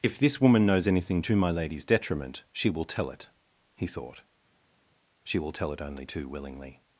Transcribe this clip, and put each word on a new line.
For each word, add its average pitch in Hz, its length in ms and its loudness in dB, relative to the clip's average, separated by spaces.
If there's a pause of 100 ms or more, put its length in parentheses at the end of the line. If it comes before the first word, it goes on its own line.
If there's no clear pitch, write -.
"If - 140 -2
this 143 240 2
woman 120 240 8
knows 95 220 4
anything 92 340 2
to 107 140 0
my 92 160 2
lady's 80 320 -4
detriment, 73 600 0 (100)
she - 160 0
will 82 160 -2
tell 71 240 -4
it," - 180 -16 (480)
he - 100 -4
thought. - 360 -10 (1000)
"She - 160 -4
will 78 140 -4
tell 80 180 -4
it 73 100 -8
only 71 240 -10
too 73 220 -8
willingly." 67 540 -12 (180)